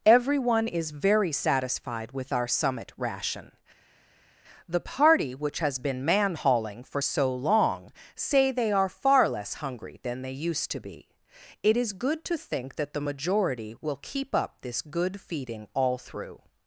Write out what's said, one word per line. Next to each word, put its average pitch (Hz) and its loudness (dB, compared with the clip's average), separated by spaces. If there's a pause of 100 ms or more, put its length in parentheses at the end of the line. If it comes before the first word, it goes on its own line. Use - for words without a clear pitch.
Everyone 240 6
is 165 -2
very 196 2
satisfied 127 -2
with 131 -4
our 123 0
summit 131 -2
ration. 98 -6 (1160)
The 170 -2
party 254 4
which 147 -4
has 143 0
been 127 -2
man 190 2
hauling 120 0
for - -4
so 135 0
long 127 0 (240)
say 269 2
they 226 0
are 196 2
far 262 4
less 110 -4
hungry 110 -8
than 123 -4
they 135 -6
used 165 -4
to 135 -6
be. 98 -14 (480)
It 214 4
is 226 0
good 277 -2
to 349 -2
think 135 -6
that 147 -4
the 143 -2
majority 139 -2
will 151 -4
keep - -6
up 143 -2
this 123 -6
good 175 -4
feeding 120 -6
all 127 2
through. 101 -12 (240)